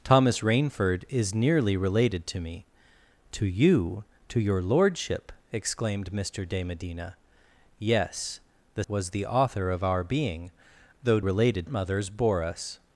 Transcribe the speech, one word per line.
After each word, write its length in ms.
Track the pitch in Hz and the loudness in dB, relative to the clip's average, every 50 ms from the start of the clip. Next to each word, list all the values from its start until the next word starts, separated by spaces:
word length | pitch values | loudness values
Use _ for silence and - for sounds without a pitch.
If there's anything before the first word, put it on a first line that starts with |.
| _ | _
Thomas 360 | - 131 135 131 123 110 - | 6 6 6 6 4 2 2
Rainford 640 | 107 110 113 127 147 143 - - 101 92 92 90 - - | 2 2 2 2 2 0 -2 0 0 0 0 0 -4 -4
is 260 | 139 127 110 95 101 | -2 -2 -2 0 0
nearly 420 | 110 117 143 170 160 120 104 98 | 0 2 2 2 2 2 2 0
related 480 | 92 95 95 95 110 123 120 92 87 82 | 2 0 0 2 2 2 2 0 -2 -6
to 140 | - - 95 | -6 -8 -6
me," 240 | 85 82 85 - - _ _ _ _ _ _ _ _ _ _ _ _ _ - | -6 -6 -10 -12 -14 _ _ _ _ _ _ _ _ _ _ _ _ _ -6
"To 120 | - 104 | -2 -2
you, 580 | 95 90 101 139 185 185 120 87 85 92 101 - _ _ _ _ _ | -2 2 4 6 6 6 4 2 0 -6 -8 -12 _ _ _ _ _
to 100 | - 120 | -2 0
your 220 | 107 101 98 92 | 2 2 0 0
lordship!" 680 | 90 92 120 160 196 196 175 - - - 90 - _ - - - _ _ - | 2 2 4 4 4 2 0 -2 -6 -6 -6 -6 _ -14 -20 -20 _ _ -10
exclaimed 580 | 110 - - - - 117 107 101 98 95 90 | -6 -6 -6 -4 -2 -2 -2 -2 -4 -4 -4
Mister 320 | 98 104 95 - - - 95 | -4 -4 -6 -4 -6 -8 -8
de 200 | 87 101 95 90 | -4 -4 -4 -4
Medina. 520 | 90 87 85 - 87 85 85 85 - - _ _ _ _ _ _ _ _ _ _ _ _ | -6 -6 -8 -8 -8 -8 -8 -10 -12 -14 _ _ _ _ _ _ _ _ _ _ _ _
"Yes: 640 | _ 107 107 113 107 87 - - - - - - - _ _ _ _ _ _ _ | _ 0 2 2 2 2 -2 -4 -10 -10 -10 -12 -14 _ _ _ _ _ _ _
the 100 | 110 98 - | -6 -4 -2
was 220 | 104 101 92 90 | -2 -4 -4 -2
the 160 | - 101 98 | -4 -6 -4
author 440 | - 113 127 135 127 - 104 92 92 | 0 2 2 2 2 0 -2 -2 0
of 140 | 92 87 98 | 0 0 0
our 180 | 92 92 92 | 0 0 0
being, 480 | 90 87 127 151 151 107 82 82 85 90 _ _ _ - _ - - _ _ _ | 0 -2 -2 -2 -2 -2 -4 -6 -10 -14 _ _ _ -20 _ -20 -20 _ _ _
though 180 | - 120 110 107 | 2 2 2 4
related 480 | 95 95 92 101 117 123 117 - 87 139 | 4 2 2 4 4 4 2 0 -4 -4
mothers 400 | 143 104 95 87 98 101 104 92 | -4 -4 -2 0 0 -2 -2 -4
bore 340 | 104 107 123 113 101 87 82 | -4 0 2 2 2 2 -2
us. 360 | 85 85 - - - - - _ _ _ | -4 -6 -8 -12 -12 -14 -16 _ _ _